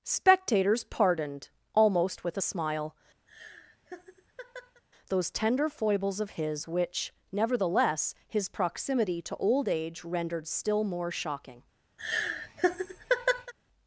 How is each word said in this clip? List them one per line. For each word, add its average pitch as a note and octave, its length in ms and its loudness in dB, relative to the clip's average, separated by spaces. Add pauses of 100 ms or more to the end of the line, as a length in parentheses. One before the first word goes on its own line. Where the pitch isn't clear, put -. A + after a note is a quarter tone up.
Spectators A#3 800 4
pardoned, D#3+ 640 0 (260)
almost G3 480 4
with F3 120 -4
a G3 60 -2
smile, D#3 560 -4 (2250)
those F#3 200 0
tender C4 400 0
foibles G3 500 0
of G#3 120 -4
his D#3 360 -4
which, F3 460 -2 (180)
nevertheless, G3+ 840 0 (120)
his G3+ 200 -2
proximity F#3 720 0
to - 140 -8
old A#3 320 2
age E3 360 -2
rendered E3+ 440 -4
still G#3 340 0
more F3 300 -2
shocking. C#3 500 -8 (2250)